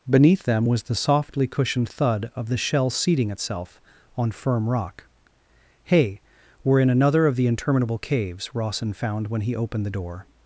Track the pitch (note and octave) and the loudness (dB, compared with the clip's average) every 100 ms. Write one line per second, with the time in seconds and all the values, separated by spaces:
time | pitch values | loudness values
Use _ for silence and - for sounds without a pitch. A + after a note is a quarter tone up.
0 | - C3 D3 F#3+ - A2 A#2 A#2 - A2+ | 2 6 6 6 2 0 2 0 -2 -4
1 | - C#3+ D3 C#3 C3 - B2+ B2+ A#2 - | 2 0 0 -4 -2 -2 -2 -2 -4 -2
2 | A#2 G#2+ A2+ - A2 B2 - D3 C3 - | -2 0 -4 -8 -4 -4 -2 0 0 -2
3 | - D#3 G#2 G2+ - F#2+ F2+ - _ _ | 0 0 -2 -4 -8 -8 -8 -16 _ _
4 | _ - A#2 - C#3 A#2+ A2+ B2 E2+ - | _ -4 -4 -2 -2 0 0 -2 -4 -12
5 | _ _ _ _ _ _ _ _ - F3 | _ _ _ _ _ _ _ _ 2 2
6 | A2+ G2 _ _ _ _ C3+ C3+ C3 B2 | 2 -4 _ _ _ _ 2 4 4 4
7 | C#3+ D#3 D#3+ B2+ B2 A#2 - C3+ A#2 A2+ | 4 4 2 2 0 0 0 0 0 -4
8 | - C3+ F#2+ F2+ - A#2 A2 - A2 G2 | -4 -4 -4 -8 -10 -6 -6 -4 -6 -4
9 | A2+ G#2+ G#2+ A2+ G#2+ A2 A2+ A2+ G#2 G2 | -4 -4 -4 -4 -4 -4 -4 -4 -4 -6
10 | F2 F2+ - _ | -8 -12 -16 _